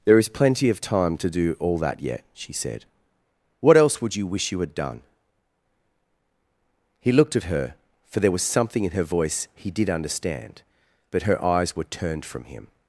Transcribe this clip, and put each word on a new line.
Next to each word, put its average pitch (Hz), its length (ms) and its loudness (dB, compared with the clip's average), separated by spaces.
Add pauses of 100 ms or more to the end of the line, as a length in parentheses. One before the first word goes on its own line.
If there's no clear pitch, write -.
"There 110 120 8
is 110 120 4
plenty 131 400 2
of 107 120 -2
time 90 360 -2
to 92 120 -4
do 85 300 0
all 87 180 -2
that 80 240 -4
yet," 62 220 -8 (100)
she - 200 -16
said. 57 320 -8 (720)
"What 151 180 8
else 151 240 4
would 110 140 -4
you 101 100 -2
wish 92 260 -4
you 92 80 -4
had 82 160 -4
done?" 64 280 -8 (2000)
He 123 120 0
looked 147 240 4
at 101 100 0
her, 71 300 -4 (320)
for - 120 -4
there 98 120 4
was 90 120 -2
something 113 400 0
in 90 80 -2
her 92 120 -2
voice 80 520 -2
he - 160 -10
did 98 180 -2
understand, 78 760 -6 (480)
but 87 120 -2
her 98 200 0
eyes 87 320 0
were 80 80 -6
turned 80 420 -8
from 60 200 -14
him. 55 220 -16 (200)